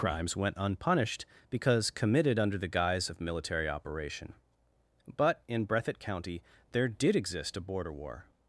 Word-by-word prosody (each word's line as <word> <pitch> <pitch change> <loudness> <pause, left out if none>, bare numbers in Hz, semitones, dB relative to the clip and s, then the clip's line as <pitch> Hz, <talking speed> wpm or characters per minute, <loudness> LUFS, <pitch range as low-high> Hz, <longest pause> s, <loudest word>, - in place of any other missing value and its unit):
Crimes 80 +3 0
went 100 0 0
unpunished 95 -1 +1 0.2
because 120 -3 +3
committed 125 +2 +4
under 105 -2 +2
the 95 -1 -4
guise 90 +1 +2
of 85 - -13
military 85 -1 -2
operation. 75 0 -6 0.8
But - - +3
in 115 -2 -1
Breathitt 115 +2 0
County 90 -4 -6 0.3
there 125 +1 +3
did 110 -4 +3
exist - - -1
a - - -5
border 90 -2 -5
war. 75 0 -11
95 Hz, 150 wpm, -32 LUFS, 85-110 Hz, 0.8 s, committed